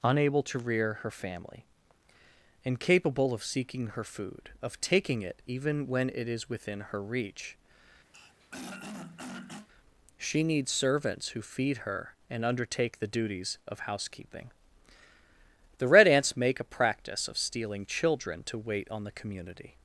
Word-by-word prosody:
Unable 145 Hz, +3 st, +4 dB
to 135 Hz, -, -5 dB
rear 110 Hz, -3 st, 0 dB
her 110 Hz, -, -5 dB
family, 90 Hz, -4 st, -11 dB, 1.0 s
incapable 135 Hz, 0 st, +3 dB
of 110 Hz, -, -9 dB
seeking 125 Hz, -2 st, -4 dB
her 105 Hz, -, -7 dB
food, -, -, -11 dB
of -, -, -8 dB
taking 175 Hz, -, +3 dB
it 90 Hz, -, -10 dB
even 140 Hz, +3 st, -2 dB
when 130 Hz, 0 st, +1 dB
it 120 Hz, -2 st, -6 dB
is 115 Hz, -1 st, -5 dB
within 105 Hz, -3 st, -7 dB
her 100 Hz, -1 st, -5 dB
reach, 110 Hz, -2 st, -6 dB, 2.6 s
she 155 Hz, +2 st, +1 dB
needs 150 Hz, -5 st, +1 dB
servants 140 Hz, +2 st, +1 dB
who 115 Hz, -, -8 dB
feed 130 Hz, +5 st, -2 dB
her -, -, -6 dB, 0.2 s
and 115 Hz, -1 st, -3 dB
undertake 120 Hz, -1 st, -1 dB
the 110 Hz, -, -3 dB
duties 100 Hz, -4 st, -3 dB
of -, -, -10 dB
housekeeping. -, -, -8 dB, 1.3 s
The 130 Hz, -, +1 dB
Red 215 Hz, +9 st, +13 dB
Ants 140 Hz, -1 st, +7 dB
make 125 Hz, +1 st, +1 dB
a -, -, -4 dB
practice -, -, 0 dB
of -, -, -11 dB
stealing 105 Hz, -4 st, -2 dB
children 150 Hz, -, -1 dB
to 120 Hz, -, -5 dB
wait 105 Hz, -2 st, -4 dB
on 110 Hz, -1 st, -8 dB
the 105 Hz, -, -10 dB
community. 95 Hz, -5 st, -12 dB
120 Hz, 140 wpm, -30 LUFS, 110-135 Hz, 2.6 s, Red